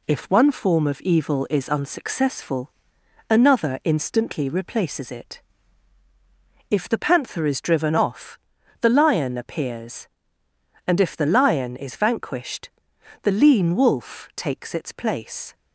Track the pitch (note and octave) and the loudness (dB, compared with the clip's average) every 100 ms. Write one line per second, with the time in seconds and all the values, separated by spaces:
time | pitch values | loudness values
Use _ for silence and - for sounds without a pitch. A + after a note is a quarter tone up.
0 | - D3 - G3 C#4+ - G3 E3 D3 C#3+ | -2 -4 2 4 4 2 0 2 0 -2
1 | F#3+ E3+ D3 C#3 C3 D3 - D3 C#3 - | 0 0 2 -2 0 -2 -2 -4 -4 -8
2 | - - C4 - - C3 C3 _ _ _ | -10 -2 -2 -2 -6 -6 -6 _ _ _
3 | _ _ _ A3+ C4 C4+ D3 C3 F3 D#3 | _ _ _ 4 6 4 0 -2 0 0
4 | - A3+ A3 - C3+ E3 F3+ A#3 E3+ - | 0 -2 -2 -4 -4 -4 -4 -4 -2 -6
5 | B2+ A#2+ - - _ _ _ _ _ _ | -10 -12 -14 -20 _ _ _ _ _ _
6 | _ _ _ _ _ _ _ G3 - A3 | _ _ _ _ _ _ _ -2 0 -4
7 | - F4 B3+ F3 D#3 C3+ - D#3+ D3+ D#3+ | 2 0 0 -2 -2 -2 0 0 2 0
8 | C#3 - - - _ _ _ _ A#3 B3+ | 0 -4 -20 -20 _ _ _ _ 2 4
9 | D#4 G3+ C3 B2 A#2+ - C3 A#2 A#2 - | 4 2 0 -4 -6 -6 -4 -6 -12 -16
10 | - _ _ _ _ _ _ _ - F3 | -20 _ _ _ _ _ _ _ -2 2
11 | F#3 - D3 A3 C#4 D3+ B2+ B2 C#3 - | 0 0 2 4 4 2 -4 -8 -10 -2
12 | G#3+ A#3+ - B2+ - - - _ _ _ | -2 -2 -6 -8 -8 -12 -14 _ _ _
13 | - - - G3 D4 A#3 E3+ F#3 C4 C3 | -20 -4 -2 4 6 6 2 4 2 2
14 | - - - - D#3 C3+ - E3+ - - | -6 -18 -16 -8 -6 -6 -6 -8 -8 -6
15 | A#3 C3+ A2 - - _ _ | -6 -6 -8 -16 -16 _ _